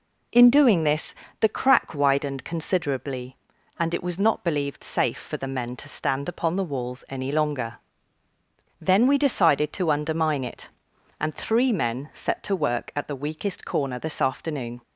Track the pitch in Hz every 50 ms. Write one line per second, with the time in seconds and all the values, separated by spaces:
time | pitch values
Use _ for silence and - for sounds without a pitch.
0 | _ _ _ _ _ _ - 240 240 247 233 294 294 247 196 165 160 151 151 160
1 | - - - - - - _ _ - 208 - - - 262 262 - - - - 143
2 | 143 139 139 143 - 139 139 135 - - 170 165 - - - 175 - 147 135 127
3 | _ 143 135 127 123 127 - _ _ _ _ _ _ _ _ - 170 165 170 -
4 | - 180 170 175 196 220 - - _ 175 151 147 143 143 - - - - - 185
5 | 151 120 - - - - - 143 - 135 135 131 120 120 127 - - 143 - -
6 | - 147 135 139 143 180 175 - - 165 175 190 190 156 143 131 120 123 127 -
7 | - - 135 131 131 135 143 156 151 151 147 139 117 117 113 - _ _ _ _
8 | _ _ _ _ _ _ _ _ _ _ _ _ _ _ _ _ 156 190 185 208
9 | 240 262 285 269 294 269 - - 196 165 143 - 151 - - - 185 160 147 147
10 | 151 156 156 165 160 156 151 135 127 - - - - - _ _ _ _ _ _
11 | _ _ _ _ - 156 - - - - 220 233 262 262 226 160 127 117 117 127
12 | 143 147 - - - - - - - - 202 170 151 123 120 123 - - _ 147
13 | 143 - 147 127 143 151 156 _ - 202 - - - - - 156 139 135 127 123
14 | - - - - 151 131 135 - - 160 151 139 123 117 120 123 _ _ _